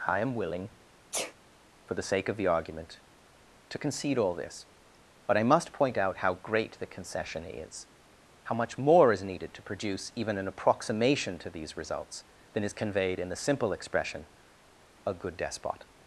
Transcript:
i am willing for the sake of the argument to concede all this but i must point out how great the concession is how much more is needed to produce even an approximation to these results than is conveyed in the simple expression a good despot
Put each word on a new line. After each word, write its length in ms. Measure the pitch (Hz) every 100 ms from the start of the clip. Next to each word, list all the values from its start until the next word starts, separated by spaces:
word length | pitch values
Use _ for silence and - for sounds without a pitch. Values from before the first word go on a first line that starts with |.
| -
i 120 | 95
am 140 | 123
willing 360 | 117 87 87 98 - - - - - - - - - - - -
for 80 |
the 80 | 95
sake 260 | - 98 95
of 80 | 107
the 100 | 95
argument 520 | 82 80 80 87 - - - - - - - -
to 80 | -
concede 400 | 127 127 143 123
all 160 | 98
this 320 | 85 - - - - - - - - -
but 120 | 104
i 40 |
must 300 | 117 160 -
point 240 | - 135 113
out 200 | 95 90
how 180 | 95
great 440 | 92 - 110 110 -
the 60 |
concession 600 | 104 - 90 - - 78
is 420 | 85 - - - - - - - - -
how 120 | -
much 220 | 117 117 -
more 340 | 139 175 135
is 120 | 98
needed 320 | 98 87 82
to 80 | -
produce 480 | - 98 107 95 -
even 220 | - 107 98
an 100 | 95
approximation 920 | - - 113 - 110 120 143 - 85
to 100 | 92
these 300 | 82 78 -
results 460 | 78 73 - - - - -
than 100 | 113
is 120 | 104
conveyed 440 | - 110 98 95 92
in 100 | 92
the 60 |
simple 380 | 87 - 139 113
expression 540 | 85 - 82 76 - 78 - - - - - - - -
a 60 |
good 240 | 92 92 85
despot 480 | 73 - - - - -